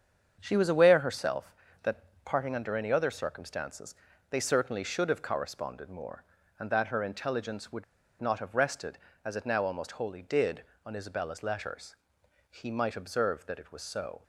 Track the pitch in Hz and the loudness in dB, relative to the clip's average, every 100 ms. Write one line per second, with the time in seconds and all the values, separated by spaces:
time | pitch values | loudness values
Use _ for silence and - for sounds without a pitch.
0 | _ _ _ _ - 208 175 156 175 170 | _ _ _ _ 2 4 6 10 10 10
1 | 139 - - 67 - _ - _ 110 - | 6 -2 -2 -2 -6 _ -20 _ -2 -2
2 | - _ - 143 135 127 107 107 107 143 | -12 _ -2 0 0 -4 -2 -2 2 2
3 | 156 - 85 - 85 85 73 - - - | 2 -2 -4 -4 -8 -6 -6 -10 -16 -18
4 | - _ _ 135 - 131 123 107 95 - | -20 _ _ -2 4 2 2 -4 -4 -2
5 | 175 - - 71 71 - 71 62 73 90 | 0 0 -2 -4 -4 -6 -8 -8 -12 -10
6 | 60 50 _ _ _ _ 110 110 110 117 | -10 -12 _ _ _ _ 0 0 2 0
7 | 101 101 139 127 110 107 - 117 - _ | -2 -4 -4 -4 -4 -10 -8 -12 -12 _
8 | _ _ 117 107 95 113 139 - 82 - | _ _ -2 0 0 2 2 0 -10 -12
9 | - _ 110 104 117 110 95 90 80 - | -20 _ -6 -4 0 2 2 -2 -8 -6
10 | 110 92 92 143 104 85 - _ 113 107 | -8 -8 0 2 2 0 -14 _ -10 -10
11 | 98 98 82 80 107 104 - - - _ | -6 -4 -4 -4 -4 -4 -6 -10 -14 _
12 | _ _ _ _ _ - 120 113 117 104 | _ _ _ _ _ -12 -6 -2 -2 -2
13 | 90 120 107 82 - 87 87 - - 107 | -4 0 0 0 -8 -12 -12 -14 -8 -8
14 | 69 50 | -8 -10